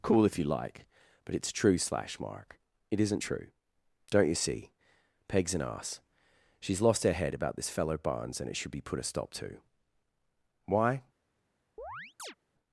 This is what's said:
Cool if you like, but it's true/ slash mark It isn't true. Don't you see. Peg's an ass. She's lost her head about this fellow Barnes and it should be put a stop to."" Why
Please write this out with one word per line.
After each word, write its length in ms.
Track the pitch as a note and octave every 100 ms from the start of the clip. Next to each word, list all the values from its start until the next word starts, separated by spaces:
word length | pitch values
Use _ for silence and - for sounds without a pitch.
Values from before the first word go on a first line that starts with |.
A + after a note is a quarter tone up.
Cool 240 | - A2+
if 120 | G#2 -
you 60 |
like, 420 | D2 C2+ A#1 - - _ _ _
but 100 | -
it's 160 | - -
true/ 260 | - G#2+ F2
slash 420 | - A1 G1+ -
mark 400 | G#1 G1+ - - _ _ _
It 100 | G2+
isn't 220 | G#2 G#2
true. 280 | - - G1+ _ _ _ _ _ -
Don't 180 | G#2 D#2
you 60 |
see. 380 | E2 - A1+ - _ _ _ _ _ -
Peg's 260 | G2 F2
an 80 | F#2
ass. 380 | B1+ G#1 - - _ _ _ _ _ _
She's 220 | - F#2+
lost 220 | A2+ G#2+
her 80 | G#2+
head 220 | E2 D2+
about 220 | - C#2+ -
this 140 | -
fellow 280 | - D#2+ D#2
Barnes 420 | D#2 A#1+ A#1 B1
and 100 | A#1+
it 60 | -
should 160 | -
be 100 | C#2+
put 180 | - C2
a 40 |
stop 280 | - - G#1
to."" 280 | - G1+ G1+ _ _ _ _ _ _ _ _ _ _ -
Why 380 | G2+ A#2 C3+ _ _ _ _ _ _ _ - D#5 C6+ - - - - _ _ _